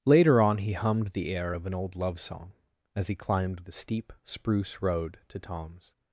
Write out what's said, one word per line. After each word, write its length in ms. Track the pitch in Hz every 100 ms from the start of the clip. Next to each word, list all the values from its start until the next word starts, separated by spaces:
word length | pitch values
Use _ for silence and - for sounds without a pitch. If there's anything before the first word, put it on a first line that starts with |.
Later 360 | - 151 160 123
on 160 | 107 104
he 160 | 104
hummed 360 | 95 110 110 104
the 260 | 98 80
air 180 | 92 87
of 140 | 87
an 80 | 90
old 240 | 92 92 90
love 240 | 92 85
song 320 | - 85 87 _ _ _ _
as 120 | 104 98
he 80 |
climbed 440 | 98 - 95 92 92
the 140 | 90
steep 400 | - - 113 - -
spruce 580 | - - - 104 98 -
road 380 | 95 85 82 - _
to 120 | 98
Tom's. 540 | - 87 80 87 _ _ _